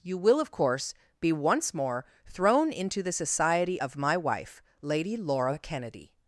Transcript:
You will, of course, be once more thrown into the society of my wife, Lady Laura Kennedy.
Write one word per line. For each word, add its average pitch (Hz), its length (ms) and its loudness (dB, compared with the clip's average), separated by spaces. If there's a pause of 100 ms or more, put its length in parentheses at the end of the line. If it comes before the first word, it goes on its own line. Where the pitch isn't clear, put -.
You 180 160 -6
will, 220 220 6
of 311 120 -2
course, 135 420 0 (260)
be 165 120 2
once 160 420 0
more 131 320 -4 (200)
thrown 254 460 2
into 190 320 -4
the 180 80 -4
society 170 720 0
of 139 180 -6
my 143 180 0
wife, 127 460 -4 (200)
Lady 160 360 -4
Laura 139 420 0
Kennedy. 117 560 -10 (120)